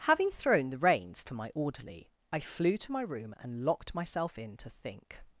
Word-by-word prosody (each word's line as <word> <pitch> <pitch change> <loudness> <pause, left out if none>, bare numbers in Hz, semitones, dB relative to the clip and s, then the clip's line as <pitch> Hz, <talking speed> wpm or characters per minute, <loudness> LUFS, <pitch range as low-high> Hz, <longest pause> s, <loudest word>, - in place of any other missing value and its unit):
Having 385 +6 +6
thrown 195 - +3
the 130 - -7
reins 90 - +5
to 125 - -7
my 110 0 -7
orderly, 145 - -6 0.2
I 155 - +1
flew 170 +5 +1
to 215 - -4
my 265 -1 -1
room 110 - -8
and 120 0 -8
locked 165 +4 0
myself 170 -4 -2
in 110 -2 -11
to - - -8
think. - - -14
150 Hz, 200 wpm, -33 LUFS, 115-180 Hz, 0.2 s, Having